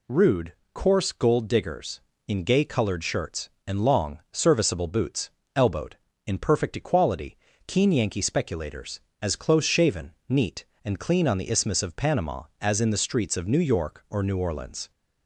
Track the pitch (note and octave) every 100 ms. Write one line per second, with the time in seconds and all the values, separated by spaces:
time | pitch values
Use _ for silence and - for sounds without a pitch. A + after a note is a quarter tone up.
0 | - C3 G3 F2+ E2+ _ _ - F#3 G3
1 | - - A#2 A#2+ G#2+ A#2 E2 C2+ - -
2 | _ _ - G2+ E2+ C3 D3+ - G#2 F2
3 | - G2+ D#2 - - _ - G2 A#2 B2+
4 | D2+ C#2+ _ - E3+ B2+ - F2 F2 G#2+
5 | E2+ - - _ _ - B2 E2 B1 -
6 | _ _ - F#2+ - D3+ C#3+ - - F3+
7 | D#3+ E2 C#2 _ _ _ - F3+ G3+ D3+
8 | G#2 G#2+ - D3 - E2+ D2+ C2 - -
9 | _ _ G#2 - - D#3 - - E3+ E2+
10 | C#2+ _ - C3 G2+ - - _ G#2 G2
11 | - F3+ D#3 F#2+ - A2+ A2 F#2 F#2 -
12 | C#3+ C#3 D#2 C2 D#2+ _ G#2 G#2 A2+ G#2
13 | - B2+ F#2 - F2 C#3+ D#3+ G2+ D2+ -
14 | _ G#2 G2 F#2+ F2+ D2+ A#1+ - - _
15 | _ _